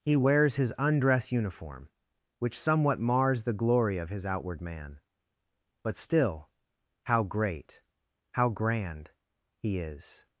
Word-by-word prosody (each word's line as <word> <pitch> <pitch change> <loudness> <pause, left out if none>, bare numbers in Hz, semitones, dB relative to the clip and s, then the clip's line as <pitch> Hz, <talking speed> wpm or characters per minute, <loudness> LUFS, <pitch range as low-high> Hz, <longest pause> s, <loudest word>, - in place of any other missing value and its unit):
He 150 0 +3
wears 145 +1 +5
his 130 -5 0
undress 135 -3 +3
uniform, 80 - -5 0.5
which 120 -1 -2
somewhat 155 -3 +2
mars 125 +1 +2
the 120 0 -1
glory 115 -3 +2
of 85 -1 -7
his 100 -1 -6
outward 90 -3 -5
man; 75 -4 -11 0.8
but - - -3
still 95 - +1 0.5
how 115 -1 +3
great, 105 -5 -4 0.5
how 125 0 +2
grand, 105 -8 -3 0.5
he 100 -4 -3
is! 80 -4 -10
115 Hz, 125 wpm, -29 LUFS, 90-130 Hz, 0.8 s, wears